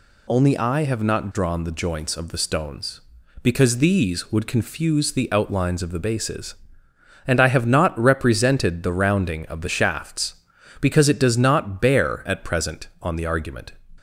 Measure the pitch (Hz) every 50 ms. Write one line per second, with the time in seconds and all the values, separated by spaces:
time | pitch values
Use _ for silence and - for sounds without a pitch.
0 | _ _ _ _ _ - 120 127 139 143 135 - 113 120 131 151 156 135 131 110
1 | 107 107 110 107 - 101 - 107 92 85 85 85 82 85 80 - - 87 82 78
2 | 78 78 - - 85 82 - - - - - 78 78 73 67 - - - - -
3 | - - - - - _ _ - - 127 120 - 135 120 120 120 139 170 196 196
4 | 123 90 87 87 - - 107 107 104 - - 117 104 - - - 160 160 156 147
5 | 147 - - 139 120 - - 104 104 - 101 95 90 87 87 87 90 85 90 85
6 | 80 107 113 110 - - - - - - - - - - - - _ _ _ _
7 | _ _ - - _ - 127 123 131 131 120 135 117 117 123 143 175 185 - 117
8 | 113 131 135 - - 123 110 104 120 127 139 131 - 95 85 85 85 90 87 92
9 | 98 98 101 101 92 85 80 78 78 - 80 80 82 - - - 113 98 80 73
10 | - - - - - - - _ _ _ _ _ - - - - - 139 - 151
11 | 147 143 143 - 131 127 117 120 123 131 143 160 - 101 98 95 - 127 139 120
12 | 82 69 58 - - - 95 - - - 87 82 82 82 76 - - - _ _
13 | - 87 85 82 82 82 82 82 76 - 67 58 - - - - - - - -